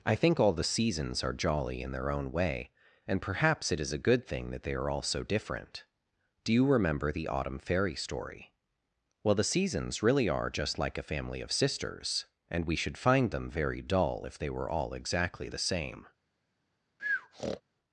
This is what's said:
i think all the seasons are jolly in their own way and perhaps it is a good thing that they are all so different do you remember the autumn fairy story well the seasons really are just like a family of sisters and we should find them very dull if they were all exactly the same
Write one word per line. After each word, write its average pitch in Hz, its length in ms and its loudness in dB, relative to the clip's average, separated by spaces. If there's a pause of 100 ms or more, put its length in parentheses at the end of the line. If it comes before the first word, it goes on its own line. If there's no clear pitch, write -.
i 107 100 4
think 165 240 4
all 107 140 6
the 80 100 0
seasons 78 600 0
are 64 100 0
jolly 65 480 0
in 65 100 -6
their 65 200 -2
own 71 200 -2
way 71 400 -2 (360)
and 98 140 0
perhaps 156 500 0
it 85 80 2
is 71 140 -2
a 73 60 -2
good 120 260 2
thing 62 240 -4
that 65 140 -8
they 71 100 -2
are 67 160 0
all 71 140 -2
so - 200 -2
different - 600 -4 (600)
do 113 80 2
you 123 120 6
remember 80 460 4
the 80 160 -4
autumn 65 320 -2
fairy 90 360 0
story - 580 -8 (680)
well 104 120 6
the 101 80 4
seasons 87 600 0
really 120 260 4
are 64 200 0
just - 300 -2
like 69 180 0
a 69 60 -6
family 65 380 -6
of 57 100 -8
sisters - 760 -2 (240)
and 85 160 -2
we 80 120 0
should 73 200 -4
find 131 340 4
them 65 180 -4
very 65 320 -2
dull 65 440 2
if 69 120 -12
they 73 140 -4
were 64 180 -4
all 64 240 -2
exactly 71 560 -4
the 60 120 -8
same - 480 -4 (1900)